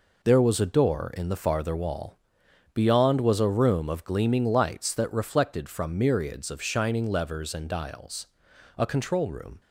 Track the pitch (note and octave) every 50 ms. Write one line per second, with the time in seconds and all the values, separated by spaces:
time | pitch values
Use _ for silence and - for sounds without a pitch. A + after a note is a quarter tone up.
0 | _ _ _ _ _ A#2 B2 C3 B2 A#2 G#2+ - G#2 F2+ - D3 C#3+ G2+ D2+ C#2+
1 | - - - - F2 F2 F#2+ - - F2 D#2 D#2 D#2 E2 E2 E2 F2 E2 C#2+ -
2 | - - _ _ _ _ _ _ _ _ _ _ _ _ _ G#2+ A2 A2+ A2+ A#2+
3 | B2+ C3+ C#3 C3 A#2+ A#2 G#2+ G2 A2 G2+ G2 A2 C3 B2+ G2 E2 D#2 D2+ E2 E2+
4 | _ - F#2 G2+ A2 A#2 B2 B2+ B2 A2+ G#2+ B2+ A2+ E2 - - - - - -
5 | A2+ - A2 A2+ G#2+ - - D3+ C#3 - - E2+ D2 - - - E2+ D#2+ E2+ F#2
6 | A#2+ C#3 C3+ G2 D#2 C#2+ - C#2 C2+ - D2 C#2+ - - - A#2 G#2+ A2+ A2+ A2+
7 | A2+ A2 G2+ F2 E2 D2+ D#2+ D#2 D#2+ D#2 - D#2+ D#2+ E2 F2+ E2 D2+ C#2 - -
8 | - - - - - _ _ _ _ _ _ - - - _ - A#2 - - C#3
9 | A#2+ - F3+ F#3 E3 G2+ D2 - G1+ - - - _ _